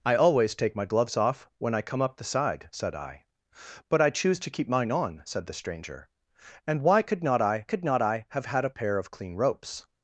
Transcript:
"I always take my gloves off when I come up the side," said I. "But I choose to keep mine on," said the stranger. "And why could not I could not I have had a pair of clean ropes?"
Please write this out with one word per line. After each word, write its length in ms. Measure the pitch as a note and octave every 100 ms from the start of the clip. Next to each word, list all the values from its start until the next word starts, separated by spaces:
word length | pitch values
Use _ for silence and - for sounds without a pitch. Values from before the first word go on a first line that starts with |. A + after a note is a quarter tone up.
"I 120 | B2
always 400 | A#2+ E3 C#3 A2
take 200 | - A2
my 100 | G#2
gloves 300 | G2+ A2 A#2
off 320 | A2+ A2 C3 - _
when 160 | A#2
I 80 | A2
come 180 | - C3
up 160 | C3 -
the 60 |
side," 460 | A2+ B2+ C#3 D2+ -
said 240 | - G2
I. 300 | D2+ C#2 C#2 _ _ _ - - - _
"But 140 | D#3
I 80 | D3+
choose 300 | - F#3 F3+
to 100 | -
keep 180 | - C#3
mine 240 | B2+ A2+
on," 300 | D3 A#2 D#2
said 200 | - G2+
the 80 | E2+
stranger. 560 | - - E2 D#2 C#2 - _ _ _ - -
"And 160 | - D#3
why 220 | D3 G#3
could 200 | - F#3+
not 160 | D#3+ B2
I 280 | G#2 G#2+
could 200 | G#2+ G#3
not 160 | E3+ B2+
I 260 | G#2+ A2+ -
have 120 | C#3+
had 220 | B2+ C3+ C3
a 100 | -
pair 220 | G#2+ G2+
of 120 | F#2
clean 260 | - F#2+ F2
ropes?" 500 | C3 - - - _ _